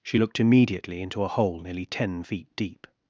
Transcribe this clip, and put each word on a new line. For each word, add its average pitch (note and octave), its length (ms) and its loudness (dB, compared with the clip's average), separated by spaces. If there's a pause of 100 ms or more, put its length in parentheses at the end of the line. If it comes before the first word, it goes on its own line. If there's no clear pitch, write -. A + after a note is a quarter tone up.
She - 140 -2
looked A2 240 2
immediately A2+ 600 4
into F#2+ 220 -6
a F#2+ 40 -2
hole F#2 320 0
nearly F2+ 260 -8
ten F#2 380 -6
feet - 340 -10
deep. - 320 -8 (240)